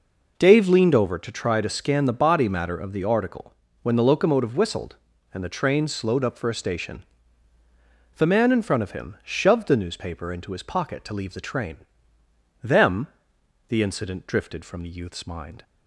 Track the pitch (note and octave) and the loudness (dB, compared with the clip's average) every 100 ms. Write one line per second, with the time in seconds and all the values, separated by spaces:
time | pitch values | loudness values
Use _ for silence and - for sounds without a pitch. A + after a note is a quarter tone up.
0 | _ _ _ _ F3+ A3+ F#3+ F#3 F3+ C3 | _ _ _ _ 8 8 8 4 6 4
1 | F#2+ F2+ - - A#2+ A2 G2+ - - C#3+ | 2 -4 -10 -6 -2 -2 -2 -4 -2 2
2 | C3+ A2 D3+ E3+ A2+ F#2 E2+ E2+ F#2+ G2+ | 0 2 2 2 0 0 -4 -6 -6 -6
3 | F#2+ A2+ F#2 - - _ _ _ A#2+ A#2 | -2 -2 -2 -12 -20 _ _ _ -2 2
4 | A#2+ D3+ F3 C#3 A2+ C3 A3 - - - | 4 4 2 0 0 -2 -2 -4 -10 -18
5 | _ _ _ G2 F2+ - C3+ C#3+ D3+ - | _ _ _ -10 -8 -2 0 0 -2 -4
6 | A2+ B2 B2 - A#2+ A2+ G#2 F2 - E2+ | -2 -2 -2 -4 -6 -4 -6 -6 -8 -14
7 | - _ _ _ _ _ _ _ _ _ | -20 _ _ _ _ _ _ _ _ _
8 | _ - D#3+ G3+ B3 B3+ G#3+ C3+ G2+ - | _ -2 2 4 4 2 2 -2 -2 -8
9 | C#2 G#2 - - F#3 A#3 G3+ B2+ F2 - | -12 -16 -10 0 2 2 2 2 2 -6
10 | F2+ E2 F2 F2 F#2 F2+ - F#3 - - | -10 -8 -8 -8 -8 -10 -6 -6 -6 -10
11 | - G#2 F#2+ F#2+ - C#3 F#2+ D2+ _ _ | -10 -8 -8 -10 -8 -6 -8 -12 _ _
12 | _ _ _ _ _ _ A2+ F3 D3 F#2 | _ _ _ _ _ _ 0 4 4 2
13 | D3 _ _ _ _ _ _ A2+ G2+ - | -6 _ _ _ _ _ _ -2 -2 -4
14 | F#2+ F#2 - G#2+ - E2 - F2+ E2+ F2 | -8 -8 -2 -4 -4 -14 -12 -12 -10 -10
15 | F2 - - E2+ D#2 A2+ _ _ | -12 -12 -12 -12 -12 -18 _ _